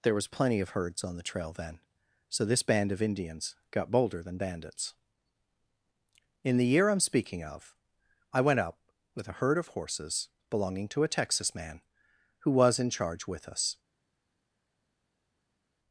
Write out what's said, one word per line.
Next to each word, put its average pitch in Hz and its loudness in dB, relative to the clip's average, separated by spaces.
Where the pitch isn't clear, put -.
There 110 4
was 104 -2
plenty 123 2
of 92 -2
herds 87 -4
on 90 -8
the 85 -12
trail 82 -6
then, 82 -10
so - -2
this 110 2
band 104 4
of 98 -2
Indians 92 -4
got 90 -2
bolder 107 2
than 90 -8
bandits. 87 -8
In 127 4
the 123 6
year 160 6
I'm 202 2
speaking 98 0
of, 73 -12
I 131 2
went 135 4
up 85 -2
with - -12
a - -12
herd 143 2
of 165 -6
horses - -6
belonging 98 -2
to 143 0
a 156 2
Texas - -2
man, 80 -12
who 151 2
was 123 6
in 123 0
charge 85 -6
with 87 -8
us. - -4